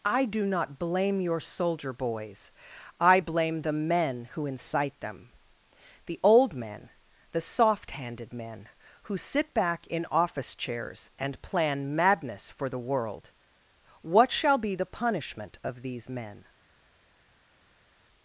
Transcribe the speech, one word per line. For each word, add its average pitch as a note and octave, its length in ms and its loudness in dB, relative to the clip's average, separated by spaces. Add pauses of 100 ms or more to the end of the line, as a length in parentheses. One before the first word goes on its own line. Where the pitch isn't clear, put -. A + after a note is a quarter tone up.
I A#3+ 220 2
do G#3 200 -2
not F3 340 -2
blame F#3+ 420 0
your E3+ 180 0
soldier D#3 540 -2
boys. A2 580 -6 (480)
I F#3 200 8
blame D#3+ 440 0
the D3+ 100 0
men D3+ 600 0
who D3 140 -4
incite C#3+ 540 -2
them G#2+ 320 -12 (760)
the F3 180 -8
old A3 300 8
men, A2+ 360 -10 (420)
the E3 80 0
soft - 520 2
handed A#2+ 420 -10
men, A2+ 340 -10 (360)
who G3+ 120 -4
sit - 380 0
back F3 340 0
in E3 180 -2
office D#3+ 500 0
chairs - 600 -6
and C3+ 240 -4
plan C#3+ 520 -2
madness D#3+ 560 2
for - 180 -6
the B2+ 120 -4
world! A#2+ 520 -4 (680)
What G3+ 300 6
shall C#4+ 260 4
be G3+ 180 0
the F3+ 100 0
punishment - 760 -4
of B2 180 -6
these B2+ 280 -6
men?" G#2+ 360 -10 (1800)